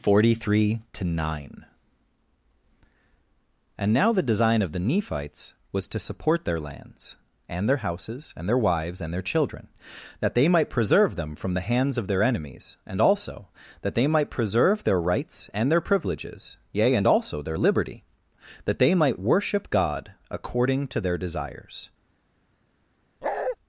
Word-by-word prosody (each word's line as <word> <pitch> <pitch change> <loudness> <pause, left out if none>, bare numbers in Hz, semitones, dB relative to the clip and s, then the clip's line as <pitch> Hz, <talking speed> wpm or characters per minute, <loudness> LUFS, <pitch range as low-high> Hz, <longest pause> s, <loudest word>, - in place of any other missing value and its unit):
Forty 110 +3 +4
three 105 +1 +2
to - - -6
nine 80 -4 -4 2.1
And 100 +2 +1
now 205 - +5
the 190 -5 +2
design 115 -1 +3
of 90 - -4
the 90 - -4
Nephites 90 - -2 0.2
was - - -1
to - - -3
support 165 +2 +1
their 85 -1 -1
lands, 75 -2 -9 0.3
and 95 +7 -2
their 135 -5 +1
houses, 110 - -4
and 85 +5 -6
their 120 - +4
wives, 90 -6 0
and 80 -2 -5
their 90 - -2
children, 95 -1 -1 0.5
that - - 0
they 125 +5 +5
might 170 -3 +3
preserve 130 - +3
them 75 -3 -5
from 90 +4 -4
the 90 0 -3
hands 125 +2 +2
of 105 - -5
their 100 0 +2
enemies; 80 - -2
and - - -7
also - - +2 0.3
that - - -2
they 120 +4 +3
might 155 -1 +2
preserve 120 - +2
their 95 - +3
rights 90 +1 0
and 110 +8 +1
their 170 +1 +4
privileges, 165 - -2
yea, - - +3
and - - +1
also 75 0 +3
their 80 +2 -4
liberty, - - +1 0.6
that - - -2
they 130 +8 +5
might 150 - +3
worship 200 - +1
God - - 0 0.2
according 130 +3 -1
to - - -3
their 90 -1 -1
desires. 90 -2 -6
110 Hz, 155 wpm, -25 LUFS, 90-135 Hz, 2.1 s, now